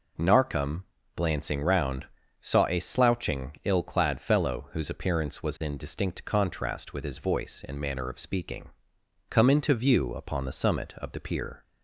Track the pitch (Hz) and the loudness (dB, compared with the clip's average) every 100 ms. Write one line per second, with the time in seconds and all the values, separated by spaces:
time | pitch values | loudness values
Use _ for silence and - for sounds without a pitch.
0 | _ - 85 113 131 76 69 80 - _ | _ -2 6 6 4 -2 -2 -4 -8 _
1 | _ - 82 76 - 71 78 92 67 65 | _ -2 0 2 0 0 2 2 2 -4
2 | - - _ _ - 110 90 87 - - | -8 -20 _ _ 0 2 2 0 0 2
3 | 123 120 - 69 65 - - 92 - - | 2 2 -2 -4 -6 -6 0 0 2 0
4 | 78 67 - 107 78 62 - 80 76 73 | 0 0 0 2 2 -2 -6 -6 -4 -2
5 | 92 82 76 - 78 - 78 71 78 - | 0 0 0 -2 -4 -2 -4 -4 -4 -2
6 | 98 - - 104 95 - 60 50 - 73 | -2 -2 -2 0 0 -2 -6 -4 -6 -6
7 | 71 65 92 73 55 - - 71 71 65 | -6 -4 0 0 -2 -6 -6 -4 -4 -4
8 | 64 65 - 95 - 53 52 - _ _ | -4 -6 -4 -4 -4 -10 -12 -20 _ _
9 | _ _ _ 117 120 147 - 120 131 104 | _ _ _ 4 6 4 2 2 4 4
10 | 62 62 - 71 65 - 110 78 55 - | 2 -4 -4 -4 -2 0 2 0 -4 -8
11 | - - - 80 55 - _ _ | -8 -8 -4 -4 -4 -10 _ _